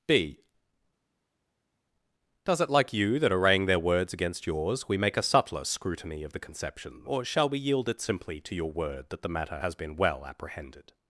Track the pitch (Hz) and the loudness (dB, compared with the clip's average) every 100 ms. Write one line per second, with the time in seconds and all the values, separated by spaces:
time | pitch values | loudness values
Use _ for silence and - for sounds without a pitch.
0 | - 143 78 - _ _ _ _ _ _ | 4 2 2 -8 _ _ _ _ _ _
1 | _ _ _ _ _ _ _ _ _ _ | _ _ _ _ _ _ _ _ _ _
2 | _ _ _ _ - 165 175 139 135 107 | _ _ _ _ -2 0 4 4 4 2
3 | 101 131 135 92 95 95 95 90 85 87 | 2 4 4 6 6 6 4 2 4 2
4 | 90 85 90 87 - 78 87 131 - 98 | 2 -2 -4 -2 -4 -2 -2 -4 -2 0
5 | 101 113 - 135 - 78 69 - 98 82 | 2 0 4 2 2 -6 -6 -4 -4 -6
6 | 82 76 76 - - 78 73 - - - | -8 -8 -10 -10 -12 -8 -8 -8 -16 -14
7 | - 135 123 165 147 139 139 135 123 113 | -4 -4 -2 0 0 0 2 2 0 -2
8 | - 95 - 78 - 90 80 78 76 67 | -2 -4 -4 -10 -6 -4 -4 -2 -4 -6
9 | 69 - 87 82 78 76 87 78 78 78 | -10 -8 -4 -4 -4 -4 -6 -6 -10 0
10 | 92 69 69 - - - 71 67 - _ | 0 0 -10 -12 -12 -12 -14 -18 -20 _